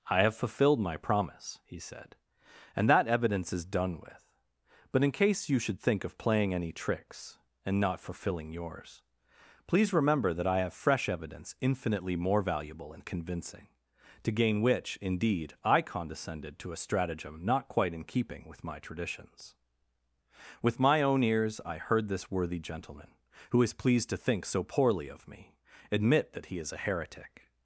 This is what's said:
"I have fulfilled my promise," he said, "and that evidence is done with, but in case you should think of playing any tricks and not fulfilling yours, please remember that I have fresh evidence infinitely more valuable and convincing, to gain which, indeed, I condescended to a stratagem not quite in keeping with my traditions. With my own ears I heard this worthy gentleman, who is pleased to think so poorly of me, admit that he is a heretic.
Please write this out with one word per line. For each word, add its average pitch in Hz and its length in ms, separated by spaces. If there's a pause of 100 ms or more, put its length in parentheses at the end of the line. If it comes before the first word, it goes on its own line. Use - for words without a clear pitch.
"I 95 140
have 107 120
fulfilled 135 440
my 85 180
promise," - 640
he - 160
said, - 360 (600)
"and 107 140
that 151 180
evidence 110 460
is 87 120
done 90 340
with, - 340 (580)
but 131 120
in 143 80
case 202 380
you 135 100
should 95 200
think 104 240
of - 140
playing 107 360
any 87 200
tricks - 640 (280)
and 98 140
not 92 200
fulfilling 85 520
yours, 82 520 (640)
please 202 260
remember 143 400
that 87 140
I 92 120
have 92 140
fresh - 340
evidence 82 540
infinitely 104 540
more 95 260
valuable 76 520
and - 120
convincing, 87 600 (560)
to 117 80
gain 107 320
which, 117 340
indeed, 92 560 (100)
I 117 200
condescended 78 760
to 92 120
a 82 60
stratagem 82 680
not 127 220
quite 95 260
in 82 100
keeping 80 460
with - 140
my 78 160
traditions. - 760 (1080)
With 117 160
my 143 240
own 135 180
ears 110 400
I 82 160
heard 110 300
this 98 240
worthy 87 280
gentleman, 80 520 (400)
who 123 100
is 117 120
pleased 123 360
to 92 80
think 101 280
so 92 180
poorly 98 460
of - 180
me, - 300 (340)
admit 110 420
that 85 140
he 92 100
is 80 160
a 87 40
heretic. - 760 (140)